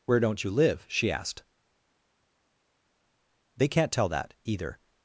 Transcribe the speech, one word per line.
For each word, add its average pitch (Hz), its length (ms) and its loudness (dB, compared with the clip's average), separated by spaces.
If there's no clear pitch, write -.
"Where 120 140 4
don't 110 240 0
you 101 60 -2
live?" 117 380 0
she - 240 -2
asked. - 320 -8
"They 131 100 4
can't 156 240 0
tell 110 180 2
that, 76 240 -4
either!" 92 340 -4